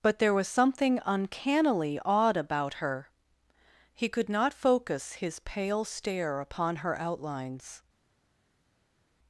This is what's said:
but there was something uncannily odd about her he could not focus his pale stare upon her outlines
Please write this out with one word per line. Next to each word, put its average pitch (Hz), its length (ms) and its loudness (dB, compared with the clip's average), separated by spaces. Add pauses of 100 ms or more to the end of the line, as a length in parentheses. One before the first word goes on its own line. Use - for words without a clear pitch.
but 214 160 2
there 214 160 4
was 196 140 2
something 262 580 2
uncannily 196 960 0
odd 214 320 4
about 147 400 -2
her 135 340 -4 (840)
he 226 160 -2
could 226 200 -2
not 220 240 0
focus 247 600 0
his 170 280 -6
pale 208 440 -4
stare 170 540 -4
upon 165 380 -2
her 156 220 -4
outlines 139 840 -6 (1500)